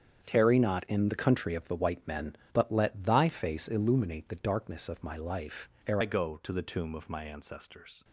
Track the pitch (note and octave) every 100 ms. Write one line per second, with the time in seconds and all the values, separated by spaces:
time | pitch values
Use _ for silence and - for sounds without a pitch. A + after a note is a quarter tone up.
0 | _ _ - A#2 A2+ B2 A2+ F#2 - G#2
1 | G#2 G#2+ - B2 - E2 - F2 F2 F2
2 | - D2+ D2+ - _ - - A2 G#2+ G#2
3 | F#2+ A#2+ D#3+ - E2+ D#2 - A2 G#2+ C3
4 | F#2+ D#2 - F2 G#2 G#2 - E2 - E2
5 | D#2 D#2 E2 F#2 D2+ - - _ - G#2
6 | G#2+ G2+ E2 D2+ - F#2 E2+ F#2+ D#2+ D#2+
7 | - D#2+ D#2 D2 - C#2+ - - - -
8 | _